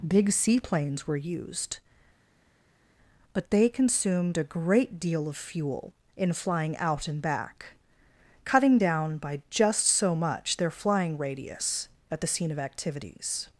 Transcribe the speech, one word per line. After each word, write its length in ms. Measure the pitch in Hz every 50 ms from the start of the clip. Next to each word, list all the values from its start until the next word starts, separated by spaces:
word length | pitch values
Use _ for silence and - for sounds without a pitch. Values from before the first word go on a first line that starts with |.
| -
Big 260 | 156 180 202 208 202
seaplanes 720 | 202 - - 214 233 254 - - 190 156 143 143 139 139 -
were 120 | - 151
used, 600 | 143 143 175 175 143 107 - 170 - - - - - _ _ _ _ _ _ _ _ _ _ _ _ _ _ _ _ _ _ _ _ _ _ _ _ _ _ _ _ _ _ _
but 160 | 190 175 _
they 180 | 208 202 226 240
consumed 720 | - - 262 247 - - - 196 180 180 180 175 170 165
a 60 | 151
great 540 | 147 - 175 165 175 196 240 254 - - 165
deal 300 | 180 175 165 160 151 156
of 80 | 147
fuel 560 | - - - - 170 151 139 127 - - - _ _ _ _ _
in 160 | - 190 180
flying 460 | 165 - - 190 175 165 156 156 160 -
out 300 | 170 165 151 143 - 165
and 120 | 147 151
back, 540 | 143 160 147 117 113 - - _ - - - _ _ _ _ _ _ _ _ _ _ _ _ _ _
cutting 320 | - - 262 269 269 262
down 420 | 233 196 175 160 156 156 156 156
by 240 | 151 - 143 147 143 _ _
just 380 | - - 220 214 214 - -
so 260 | - - - 214 185 170
much 440 | 160 170 160 123 - - - -
their 120 | - 180 160
flying 480 | - - - 208 202 196 180 165 156
radius 680 | 147 147 139 135 139 - - - - - - - - - - _ _ _ _
at 80 | 160 156
the 80 | -
scene 240 | 160 - - 175 160
of 80 | 151 147
activities. 880 | 139 135 _ - - 165 143 143 110 92 - - - - - - - - _